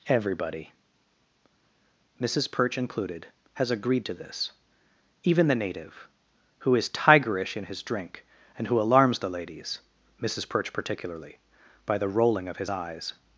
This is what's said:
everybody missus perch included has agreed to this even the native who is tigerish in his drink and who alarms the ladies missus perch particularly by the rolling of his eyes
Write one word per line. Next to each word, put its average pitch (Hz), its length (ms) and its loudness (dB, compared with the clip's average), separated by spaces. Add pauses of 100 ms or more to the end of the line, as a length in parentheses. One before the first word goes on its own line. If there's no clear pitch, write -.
everybody 90 640 0 (1500)
missus 127 280 -2
perch 123 280 0
included 98 520 -6 (260)
has 123 160 -2
agreed 120 360 0
to 92 100 -6
this - 360 -10 (720)
even 170 240 4
the 139 80 6
native 90 520 -6 (520)
who 131 140 4
is 117 160 2
tigerish 117 680 4
in 101 100 -6
his - 180 -12
drink 101 420 -8 (320)
and 113 100 -4
who 113 140 4
alarms 123 380 6
the 98 100 -4
ladies 85 480 -10 (420)
missus 107 260 -4
perch - 280 -4
particularly 85 640 -8 (480)
by 104 140 0
the 101 100 0
rolling 107 380 2
of 87 100 -8
his 98 140 -4
eyes 85 440 -8 (240)